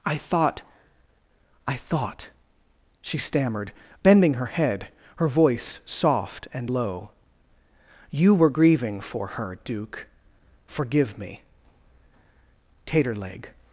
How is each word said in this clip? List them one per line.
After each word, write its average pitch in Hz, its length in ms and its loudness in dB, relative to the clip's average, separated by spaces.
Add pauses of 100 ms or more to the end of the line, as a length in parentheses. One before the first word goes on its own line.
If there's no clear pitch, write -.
"I 151 120 -2
thought - 460 -2 (1040)
I 131 80 -4
thought" - 540 -6 (720)
she - 180 -8
stammered, 113 520 -2 (300)
bending 190 320 8
her 123 140 -4
head, 117 400 -2 (300)
her 165 100 0
voice 135 580 2
soft - 720 -2
and 123 160 -6
low, 104 400 -4 (1000)
"you 175 240 4
were 165 160 6
grieving 131 520 2
for 104 340 -8
her, 95 300 -8
Duke. 110 420 -8 (600)
Forgive 131 500 -2
me." 95 260 -14 (1400)
"Taterleg 113 600 -2 (260)